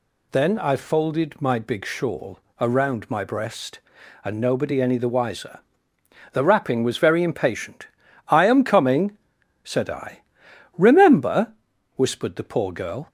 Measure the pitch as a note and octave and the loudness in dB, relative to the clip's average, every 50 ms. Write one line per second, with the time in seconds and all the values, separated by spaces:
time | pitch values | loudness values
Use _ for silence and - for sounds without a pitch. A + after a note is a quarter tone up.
0 | _ _ _ _ _ _ - C3 C#3+ E3+ G#3+ G#3+ - D3 C#3 B2+ - - D#3+ D#3+ | _ _ _ _ _ _ -2 0 0 0 -2 -2 -2 -2 -2 -2 -2 -2 -2 -2
1 | D#3 D#3+ D3+ D#3+ D#3+ D3 - - C#3 C3 B2+ A#2 A2 - B2 G2 - - - - | 0 -2 -4 -4 -6 -6 -6 -6 -2 -2 -2 -2 -2 -6 -8 -8 -6 -10 -8 -6
2 | C#3 A#2+ F2+ - - G2 F#2 _ _ _ _ _ B2 A#2+ B2 C3+ C#3 C#3 B2+ G#2+ | -6 -6 -6 -6 -10 -14 -18 _ _ _ _ _ -2 0 2 0 0 0 -4 -6
3 | G2 _ A#2+ G#2 G2 - A2+ G#2 A2 A#2 - - - - - - _ _ _ - | -6 _ -6 -6 -6 -6 -6 -6 -6 -8 -10 -14 -16 -16 -18 -20 _ _ _ -20
4 | - - - - _ G2+ G#2 G#2+ A#2+ B2 C3 B2+ D3 C#3+ C#3+ C3 B2+ B2 B2+ A#2+ | -20 -20 -20 -12 _ -8 -6 -2 0 0 0 -2 -2 -2 -2 0 0 0 0 0
5 | B2 A#2+ A#2 B2+ A#2+ A2+ F2+ - - - - - _ _ _ _ _ _ _ _ | -2 -2 -2 -2 -2 -2 -6 -10 -14 -16 -18 -20 _ _ _ _ _ _ _ _
6 | _ _ _ - - - _ B2+ C3+ E3+ G#3 G#3 - - B2 A#2 A#2 A#2+ A2+ - | _ _ _ -20 -20 -6 _ 0 2 2 2 2 2 -2 -2 -2 -2 -2 0 2
7 | - D#3 D#3+ E3+ F3 E3+ - - - C3 G#2 - - - - _ - _ _ _ | 2 2 4 2 0 -2 -2 0 -2 -2 -2 -4 -12 -16 -18 _ -20 _ _ _
8 | _ _ _ - _ - D3+ D#3 F3+ G#3+ B3+ C#4 B3+ - G#3 G3 C#3+ B2+ C3 D3 | _ _ _ -20 _ 2 4 6 6 6 4 4 4 4 4 4 4 4 2 2
9 | F#3+ G3+ - _ _ _ _ _ _ _ _ _ _ - - C3 G#2 - D2+ - | 0 -2 -6 _ _ _ _ _ _ _ _ _ _ -6 -4 -4 -4 -4 -8 -10
10 | - - - - _ _ _ _ _ - - - - _ _ - F3 A3+ C#4 F#4 | -12 -16 -18 -20 _ _ _ _ _ -20 -20 -20 -20 _ _ 2 4 6 8 8
11 | G4+ F4+ C4 D#3+ B2 F2 F2+ D#3+ A3 - - _ _ _ _ _ _ _ _ - | 8 8 6 4 4 0 -2 -2 -2 -2 -8 _ _ _ _ _ _ _ _ -2
12 | C3 A#2+ - _ - A#2+ F#2 - - _ - B2+ G2+ F#2+ F2 F2+ F#2+ E2+ E2+ B2+ | -2 -2 -2 _ -8 -8 -8 -10 -14 _ -4 -4 -4 -4 -6 -8 -8 -8 -8 -10
13 | D#3+ _ | -12 _